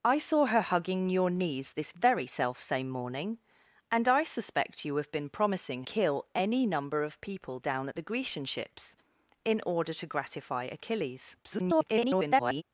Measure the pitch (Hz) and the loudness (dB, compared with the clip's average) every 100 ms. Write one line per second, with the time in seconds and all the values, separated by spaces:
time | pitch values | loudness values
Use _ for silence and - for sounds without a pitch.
0 | 233 294 - 302 262 226 185 180 175 185 | 4 4 4 4 6 4 4 0 2 0
1 | 185 185 180 180 180 135 139 - 151 175 | 2 2 2 2 0 -2 -4 -6 -8 2
2 | 240 220 123 - 123 123 - 135 131 131 | 2 2 -2 -2 -2 -2 -2 -2 -2 -4
3 | 123 131 190 226 _ _ _ _ _ 233 | -4 -4 -6 -6 _ _ _ _ _ 2
4 | 233 269 320 - - - - - 151 143 | 4 4 2 -4 -2 -2 -2 -4 -2 -2
5 | 143 151 143 - 208 190 - 127 127 220 | -2 -6 -6 0 2 2 -4 -6 -4 0
6 | 180 139 - - 196 254 240 156 143 151 | 2 2 -2 -2 0 2 2 0 0 -2
7 | 151 - - 190 - 127 143 131 135 160 | -2 -6 -10 -10 -8 -6 -2 -2 -4 -6
8 | 156 240 262 160 135 - - - - - | -6 -4 -4 -6 -6 -6 -8 -10 -14 -16
9 | _ _ _ _ 226 214 - 170 165 160 | _ _ _ _ -2 0 0 0 -2 -4
10 | 160 147 135 143 - 123 127 - - 226 | -4 -4 -4 -10 -6 -6 -4 -10 -6 -4
11 | 143 127 - - - - 180 320 - 220 | -4 -6 -14 -14 -8 -2 2 2 4 2
12 | 240 185 147 262 123 143 - | 4 2 4 2 2 -2 -6